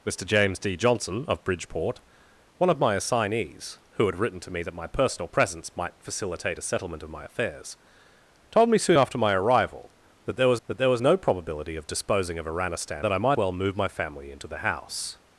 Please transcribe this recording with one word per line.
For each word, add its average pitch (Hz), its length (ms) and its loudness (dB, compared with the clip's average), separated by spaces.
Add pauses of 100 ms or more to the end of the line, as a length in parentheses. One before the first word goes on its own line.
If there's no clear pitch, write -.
Mister 101 220 -6
James 101 320 4
D. 95 180 -4
Johnson, 113 520 0
of - 160 -2
Bridgeport, 90 580 -4 (560)
one 180 140 4
of 143 80 2
my 120 160 4
assignees, 104 840 -2 (120)
who 110 160 2
had 87 100 -2
written 92 220 -2
to 92 120 -12
me 85 120 -4
that 85 100 -6
my 85 140 -10
personal 117 400 0
presence 90 480 0
might 87 260 -6
facilitate 90 560 -6
a - 100 -8
settlement 85 360 -4
of 80 60 -14
my 76 140 -12
affairs, - 540 -6 (720)
told 233 200 6
me 220 80 6
soon 175 200 6
after 131 240 4
my 107 140 4
arrival 95 600 2 (320)
that 101 120 -6
there 127 120 4
was 120 180 2
that 104 120 -6
there 131 120 2
was 120 120 2
no 151 160 4
probability 85 580 -2
of 78 120 -8
disposing 90 520 -2
of 80 60 -8
Iranistan 82 600 -4
that 104 80 0
I 95 60 0
might 127 200 2
well 98 160 0
move 95 240 -2
my 98 120 0
family 71 440 -8
into 71 160 -16
the 78 100 -10
house. - 600 -6 (180)